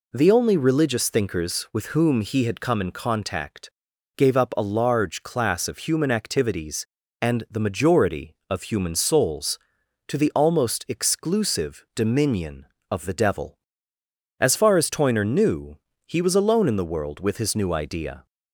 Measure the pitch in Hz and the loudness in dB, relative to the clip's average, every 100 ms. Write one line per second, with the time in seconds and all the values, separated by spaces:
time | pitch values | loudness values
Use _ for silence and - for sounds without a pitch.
0 | _ 120 165 226 233 185 131 131 156 123 | _ 2 4 6 4 4 4 4 2 0
1 | - 117 98 90 85 - - 110 - 151 | 0 0 0 -2 -4 -6 -6 -6 -2 0
2 | 165 123 101 135 117 101 - 110 92 - | 2 2 0 0 -2 -4 -2 -2 -2 -4
3 | 120 110 98 87 73 - - _ _ _ | -4 -2 -4 -6 -8 -14 -20 _ _ _
4 | _ - 135 127 123 - 104 107 120 117 | _ 2 4 4 0 -2 -2 0 0 0
5 | 95 - - 123 110 87 - - - 160 | -2 -6 -10 -4 -2 -2 -6 -8 -4 -2
6 | 151 113 - - 117 87 76 - - _ | 0 -2 -2 -2 -2 -4 -6 -10 -12 _
7 | _ _ 120 120 - 110 107 95 151 170 | _ _ -2 -2 -4 -4 -4 2 4 4
8 | 95 76 73 _ _ 92 - 107 90 82 | 2 -2 -12 _ _ -6 -2 -2 -2 -2
9 | - 156 98 71 - - _ _ _ _ | 0 2 2 -4 -8 -8 _ _ _ _
10 | - 147 151 131 156 170 120 - - 120 | -10 -2 0 2 2 2 0 -2 -8 -4
11 | - - 156 202 202 - 73 - _ - | -4 -2 -2 -2 -2 -4 -6 -10 _ -2
12 | 110 127 147 104 80 69 71 _ _ 95 | 0 2 2 0 -4 -12 -20 _ _ -6
13 | 95 90 107 80 73 _ _ _ _ _ | -6 0 0 0 -10 _ _ _ _ _
14 | _ _ _ _ 135 - 214 185 - - | _ _ _ _ 0 4 4 4 2 0
15 | 139 113 104 151 214 80 71 76 _ _ | 2 2 0 2 2 0 -8 -18 _ _
16 | _ 165 175 190 208 226 175 101 85 82 | _ -2 2 2 2 2 2 0 -2 -4
17 | 73 76 98 - 110 107 95 80 76 85 | -6 -2 -4 -2 -4 -2 -2 -2 -4 -6
18 | 73 71 _ _ _ | -8 -10 _ _ _